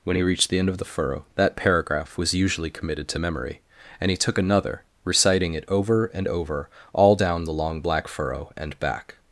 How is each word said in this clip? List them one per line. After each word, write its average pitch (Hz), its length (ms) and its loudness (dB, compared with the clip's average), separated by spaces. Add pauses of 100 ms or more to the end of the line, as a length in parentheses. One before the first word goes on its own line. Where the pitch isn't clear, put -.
When 90 120 -2
he 90 80 2
reached 92 260 0
the 92 80 0
end 92 120 2
of 92 100 -4
the - 60 -6
furrow 69 400 -4 (100)
that 95 200 2
paragraph 78 600 0
was 87 160 -2
usually 90 380 0
committed 76 380 -6
to - 100 -4
memory, 78 440 -4 (380)
and 92 100 0
he 90 80 2
took - 200 0
another, 95 460 2 (200)
reciting 92 520 2
it 78 120 -6
over 107 380 2
and 98 220 -4
over 78 420 -4 (240)
all 101 240 6
down 85 300 0
the 80 80 -4
long 78 280 -2
black 80 260 -2
furrow 69 480 -6
and 78 220 -10
back. - 380 -6 (160)